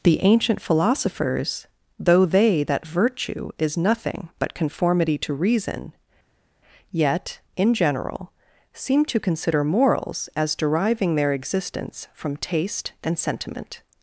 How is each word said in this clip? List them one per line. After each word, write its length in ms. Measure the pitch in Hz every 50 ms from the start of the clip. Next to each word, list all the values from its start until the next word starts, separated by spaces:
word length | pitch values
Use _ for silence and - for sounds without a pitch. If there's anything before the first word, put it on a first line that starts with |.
| _
The 180 | 175 160 -
ancient 400 | - 190 220 233 - - 202 190
philosophers, 1040 | - - 165 156 165 208 269 - - 190 - - 151 131 131 135 135 - - - - _ _ _ _ _ _ -
though 260 | 156 175 175 185 190
they 380 | 165 170 190 220 226 190 151
that 260 | 143 135 143 - -
virtue 600 | 156 156 170 208 262 254 - - - - - - - - -
is 180 | 156 151 151
nothing 520 | 170 165 196 226 - - - - - - - _ _
but 140 | - - -
conformity 640 | - 165 147 - - 180 175 180 175 165 165 151 139
to 140 | - - 143
reason, 600 | 135 170 214 240 226 - - - 117 127 151 - _ _ _ _ _ _ _ _ _ _ _ _ _ _ _ - - _ _
yet, 500 | - 165 156 139 143 180 _ - - - _ _ _
in 180 | - 196 226 240
general, 580 | - 185 147 139 123 - - - - 175 - _ _ _ _ _ _ _ _
seem 320 | _ - - - 262 285 302
to 120 | - - 220
consider 440 | - 190 160 156 - 175 - 147
morals 680 | 147 147 170 220 277 233 139 - - - - - - - _
as 200 | - 156 151 -
deriving 600 | - 156 147 151 165 190 220 233 220 202 175 160
their 180 | 151 147 143
existence 760 | 139 135 131 - - 190 - - - - - - - - - _
from 240 | _ - - 151 143
taste 580 | - - - 180 156 165 208 - - - - - _ -
and 160 | 160 170 -
sentiment. 640 | - - - - - - - - - _ - - _ _ _ _